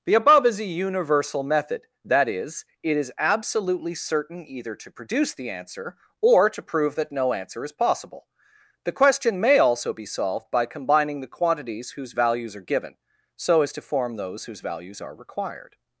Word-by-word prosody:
The - - +4
above 280 +3 +8
is 220 -4 0
a 215 - -4
universal 165 -6 -1
method: 150 +1 -1 0.2
that - - +4
is, 150 - -6 0.2
it 155 -2 0
is 140 -4 -3
absolutely 180 -1 0
certain 155 +1 -4
either 120 -4 -9
to - - -15
produce 280 +7 -2
the - - -7
answer, 475 -1 -10 0.3
or 465 - +7
to 215 - -11
prove 150 -3 -1
that 155 - -3
no 130 -2 0
answer 95 +4 -7
is 150 - -7
possible. 235 +11 -2 0.6
The - - -4
question 270 -7 +4
may 270 +7 +6
also 120 0 +3
be 110 -2 -12
solved 95 - -4
by 120 -1 +2
combining 145 +3 +1
the 130 - -9
quantities 125 -7 -2
whose 130 -4 -10
values 115 -2 0
are 100 - -12
given, 90 - -3 0.4
so 165 -3 +3
as 145 - 0
to - - -8
form 125 -5 -3
those 95 -3 -7
whose - - -12
values 95 +4 -8
are - - -10
required. - - -9
150 Hz, 180 wpm, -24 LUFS, 125-190 Hz, 0.6 s, above